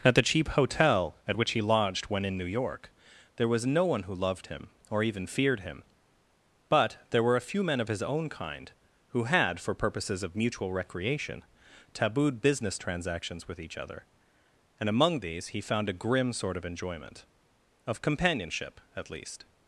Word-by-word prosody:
At 125 -2 +8
the 135 - +9
cheap 160 +7 +4
hotel 140 -4 +4
at 105 -1 0
which 115 +1 +2
he 115 - +1
lodged 105 -3 +2
when 100 -2 -2
in 95 -1 -2
New 90 - -4
York 115 +9 -4 0.5
there 115 -1 +2
was 115 +1 +1
no 160 +7 +4
one 160 - +1
who 100 +1 -8
loved 95 0 -2
him - - -12 0.2
or 105 0 +1
even 100 -5 -2
feared 135 +2 +2
him, 90 -3 -12 0.9
but - - +5
there 115 -1 +4
were 120 +1 +5
a 125 0 -1
few 200 +10 -1
men 145 -10 +1
of 110 - -6
his 110 -3 -2
own 150 +4 -2
kind 75 - -9 0.4
who 120 - -1
had, - - +4
for - - -3
purposes 100 -2 -2
of 85 - -7
mutual 110 -4 -1
recreation, 95 +9 -3 0.5
tabooed 125 +3 +1
business 125 -9 +2
transactions 85 -1 -6
with 95 -1 -11
each 80 -1 -11
other, - - -10 0.7
and 110 - -2
among 150 +8 +4
these 85 -2 -7
he 105 - -5
found 105 0 -1
a 90 -3 -7
grim 125 +2 +2
sort 95 -5 -3
of 90 -1 -7
enjoyment 85 -2 -9 0.6
of - - -4
companionship, 155 - 0 0.2
at - - -9
least. - - -11
110 Hz, 185 wpm, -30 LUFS, 95-130 Hz, 0.9 s, the